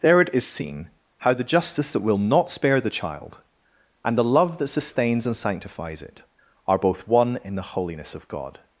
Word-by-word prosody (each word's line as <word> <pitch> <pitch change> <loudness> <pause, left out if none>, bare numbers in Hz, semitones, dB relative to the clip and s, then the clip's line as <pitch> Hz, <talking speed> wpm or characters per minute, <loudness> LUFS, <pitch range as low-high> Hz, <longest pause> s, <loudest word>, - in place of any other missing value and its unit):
There 170 +2 +6
it 180 -1 +2
is 125 - +5
seen 75 +2 0 0.3
how 125 0 +1
the 125 - -5
Justice 165 -1 +2
that - - -3
will 105 -1 0
not 105 - +1
spare 135 -2 +2
the 110 - -4
child, - - -9 0.6
and 115 +1 -2
the 120 - +3
Love 170 +8 +1
that 140 -4 -2
sustains 125 -5 +2
and 115 -1 +2
sanctifies 90 -6 -3
it, - - -20 0.4
are 95 0 +1
both 95 0 -3
one 120 +2 +2
in 100 0 -11
the 95 0 -10
Holiness 85 -5 -5
of - - -17
God. - - -12
120 Hz, 200 wpm, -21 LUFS, 95-145 Hz, 0.6 s, There